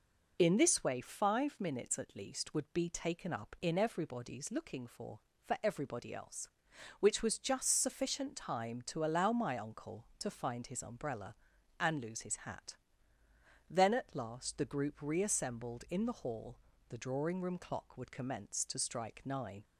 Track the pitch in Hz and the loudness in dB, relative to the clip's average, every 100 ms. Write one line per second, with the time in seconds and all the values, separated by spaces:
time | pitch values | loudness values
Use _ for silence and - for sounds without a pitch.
0 | _ _ _ - 170 202 339 - 151 127 | _ _ _ 6 8 10 8 6 2 0
1 | - - 208 220 285 - 185 127 - - | -6 2 4 4 2 0 -2 -2 -4 -6
2 | - 110 104 127 - 156 143 175 170 - | -6 -10 -10 -6 -2 -2 0 -2 0 0
3 | 170 175 180 113 107 - 170 170 226 - | -2 -2 -2 -4 -6 -2 0 4 2 0
4 | 160 123 120 120 - 262 - 135 120 - | -4 -6 -8 -8 -6 -6 -6 -8 -8 -10
5 | 117 110 _ _ - - 214 - 139 120 | -10 -10 _ _ -4 0 0 0 -4 -4
6 | 113 104 - - - _ _ - - - | -6 -10 -10 -12 -12 _ _ -18 -18 6
7 | 415 - 226 - - 262 - - 254 - | 6 6 0 0 0 0 4 4 2 0
8 | 269 - 269 302 - 127 113 120 - 160 | -2 0 -4 -6 -4 -2 -2 -4 -4 0
9 | 156 165 196 240 196 123 110 110 104 104 | 2 4 4 4 2 0 -4 -10 -10 -12
10 | - - 208 - 143 120 120 123 - 117 | -14 -6 -6 -2 -4 -4 -6 -8 -8 -6
11 | 151 117 95 - _ _ _ _ 165 156 | -4 -4 -6 -14 _ _ _ _ 0 2
12 | 113 113 110 - - 98 - - _ _ | -4 -8 -6 -8 -6 -10 -12 -18 _ _
13 | _ _ _ _ - - _ 160 196 240 | _ _ _ _ -20 -20 _ 6 6 6
14 | - 147 113 120 - - 143 143 143 - | -2 -6 -6 -6 -10 -2 -2 0 -2 -2
15 | 147 165 208 - 135 117 120 120 - 180 | -2 0 2 0 0 -4 -6 -8 -4 0
16 | 233 226 131 113 110 120 - _ _ 117 | 0 -2 -4 -4 -8 -14 -20 _ _ -8
17 | 131 131 156 185 180 180 - 127 - - | -2 0 0 0 -2 -4 -4 -6 -6 -12
18 | 123 - 127 120 101 - - - - 123 | -10 -6 -4 -6 -6 -4 -4 -2 -2 -2
19 | 110 - 135 135 110 101 - | -6 -8 -4 -4 -4 -10 -14